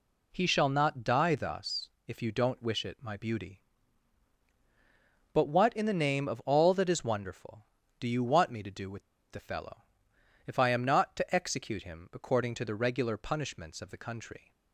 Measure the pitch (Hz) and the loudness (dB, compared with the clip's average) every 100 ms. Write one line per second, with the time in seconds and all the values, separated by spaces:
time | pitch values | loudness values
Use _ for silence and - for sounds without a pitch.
0 | _ _ _ - 180 - 143 139 151 131 | _ _ _ -2 0 4 2 4 0 0
1 | 113 127 170 143 90 92 - - - _ | 0 2 2 0 -2 -6 -6 -8 -8 _
2 | - 117 113 107 123 127 117 104 98 - | -14 -6 -4 2 0 0 -4 -4 -6 -10
3 | 110 101 110 113 90 90 _ _ _ _ | -12 -8 -4 -4 -6 -16 _ _ _ _
4 | _ _ _ _ _ _ _ _ _ _ | _ _ _ _ _ _ _ _ _ _
5 | _ _ _ 156 139 160 226 220 214 185 | _ _ _ 0 4 4 4 2 -2 2
6 | 147 139 139 117 - 147 170 190 180 170 | 2 2 -2 -4 2 6 6 6 2 0
7 | 117 104 95 - - 113 _ _ _ _ | 0 -2 -4 -12 -18 -20 _ _ _ _
8 | 123 120 120 156 175 117 101 95 98 98 | -2 0 4 4 4 -2 -10 -8 -8 -10
9 | _ _ _ 101 - 87 - - _ _ | _ _ _ -16 -8 -8 -8 -18 _ _
10 | _ _ _ _ - 135 123 123 123 156 | _ _ _ _ -4 2 4 4 4 2
11 | - - - 180 - - - 101 95 82 | 2 -2 0 0 -2 -8 -6 -8 -8 -14
12 | 87 - - 123 120 117 113 104 123 127 | -14 -16 0 0 0 -4 -6 0 0 0
13 | 117 107 - 156 139 - 82 - - - | -2 -2 -4 -4 -4 -10 -14 -14 -14 -12
14 | - 117 - - _ _ _ | -10 -10 -12 -16 _ _ _